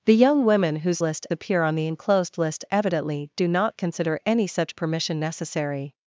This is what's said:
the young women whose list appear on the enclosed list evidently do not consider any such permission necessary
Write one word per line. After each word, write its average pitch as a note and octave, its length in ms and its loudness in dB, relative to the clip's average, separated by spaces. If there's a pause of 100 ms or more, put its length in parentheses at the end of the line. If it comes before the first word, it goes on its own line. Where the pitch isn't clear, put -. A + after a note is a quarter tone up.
the A3 100 8
young C4+ 300 6
women F#3+ 320 2
whose E3+ 260 0
list D#3+ 300 -4
appear F3 320 -2
on D#3+ 120 0
the D#3 120 -2
enclosed F3+ 520 0
list D#3+ 320 -4
evidently D3+ 680 -2
do F3+ 100 2
not F3+ 300 0
consider E3 480 -2
any A3 220 0
such - 280 -4
permission D#3+ 440 -4
necessary D3 760 -6 (200)